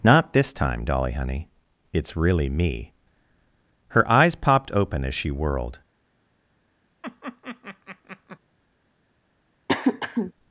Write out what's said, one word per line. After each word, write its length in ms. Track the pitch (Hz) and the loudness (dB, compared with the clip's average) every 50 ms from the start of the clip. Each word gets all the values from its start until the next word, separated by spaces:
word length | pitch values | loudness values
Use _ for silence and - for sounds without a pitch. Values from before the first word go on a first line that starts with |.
| - | 6
"Not 300 | 110 131 165 - - - | 6 6 6 4 2 2
this 180 | 131 139 - | 2 2 2
time, 320 | - - - 65 60 57 58 | -2 -2 -2 -2 -2 -4 -2
Dolly 300 | - 69 65 65 64 64 | -2 0 0 0 -2 -4
honey. 340 | 76 65 64 67 76 82 _ _ _ _ _ _ _ _ _ - | -4 -4 -4 -4 -6 -8 _ _ _ _ _ _ _ _ _ -4
It's 220 | 85 - - - | -4 -4 -2 -2
really 340 | 82 80 87 92 82 71 67 | 0 2 2 4 2 0 0
me." 440 | 69 78 87 82 64 55 - - _ _ _ _ _ _ _ _ _ _ _ _ _ _ _ _ _ _ _ _ | 0 0 -2 -2 -2 -6 -12 -16 _ _ _ _ _ _ _ _ _ _ _ _ _ _ _ _ _ _ _ _
Her 200 | - 117 - - | 0 0 2 4
eyes 240 | 117 127 156 175 165 | 4 6 6 4 2
popped 380 | - - 147 135 135 - - | 0 2 2 2 2 2 0
open 340 | - 101 98 - - 71 67 | 0 0 0 0 -2 -4 -4
as 80 | 65 65 | -4 -4
she 160 | - - - | -4 -4 -4
whirled. 480 | 69 69 78 73 69 65 60 58 55 - _ _ _ _ _ _ _ _ _ _ _ _ _ _ _ _ _ _ _ _ _ _ _ _ - 262 - _ - 254 247 _ _ 262 240 _ _ 202 190 _ _ - 185 _ _ - 185 _ _ _ 185 _ _ _ _ _ _ _ _ _ _ _ _ _ _ _ _ _ _ _ _ _ _ _ _ _ _ - 269 - - 262 - - - - - 240 190 180 _ _ _ _ | -4 -2 -2 -2 -2 -2 -4 -6 -10 -16 _ _ _ _ _ _ _ _ _ _ _ _ _ _ _ _ _ _ _ _ _ _ _ _ -16 -16 -16 _ -16 -16 -16 _ _ -16 -16 _ _ -20 -20 _ _ -20 -20 _ _ -20 -20 _ _ _ -20 _ _ _ _ _ _ _ _ _ _ _ _ _ _ _ _ _ _ _ _ _ _ _ _ _ _ -4 -4 0 0 -2 -2 -2 -10 -6 -6 -6 -6 -6 _ _ _ _